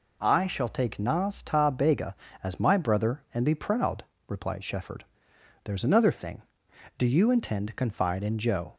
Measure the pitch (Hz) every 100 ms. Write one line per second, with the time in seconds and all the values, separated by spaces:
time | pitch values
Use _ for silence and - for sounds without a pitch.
0 | _ _ 107 147 185 - 120 - 123 -
1 | 107 160 196 - - 151 151 127 147 120
2 | - - - - 92 90 120 196 147 104
3 | 110 139 _ 120 131 156 - 233 123 85
4 | - _ _ 101 92 92 - 98 - -
5 | - _ _ _ _ _ - 98 120 202
6 | 226 - 85 85 _ _ _ - - -
7 | 123 139 220 254 - 101 104 - 123 -
8 | 90 92 104 110 117 92 82